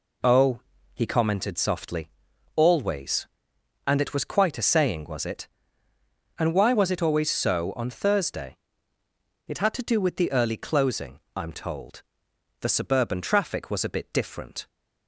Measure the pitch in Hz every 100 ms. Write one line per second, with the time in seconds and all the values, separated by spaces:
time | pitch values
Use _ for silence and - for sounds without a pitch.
0 | _ _ 123 127 135 117 _ _ _ -
1 | 117 127 110 101 104 87 - 90 - 85
2 | 80 _ _ _ _ - 160 165 98 71
3 | 67 - - _ _ _ _ _ - 139
4 | 143 143 - - 185 - - 160 139 80
5 | 76 76 87 - - _ _ _ _ _
6 | _ _ _ - 165 170 220 240 180 180
7 | 165 151 151 - 113 87 87 - 120 -
8 | 202 202 175 - 67 - _ _ _ _
9 | _ _ _ _ - 143 214 - 240 226
10 | 185 - 175 131 120 110 - 147 139 -
11 | 65 65 _ - 82 78 90 71 62 -
12 | _ _ _ _ _ _ 117 - 101 131
13 | 123 92 - 208 - 90 - 101 - 87
14 | - - - - 62 - - _ _ _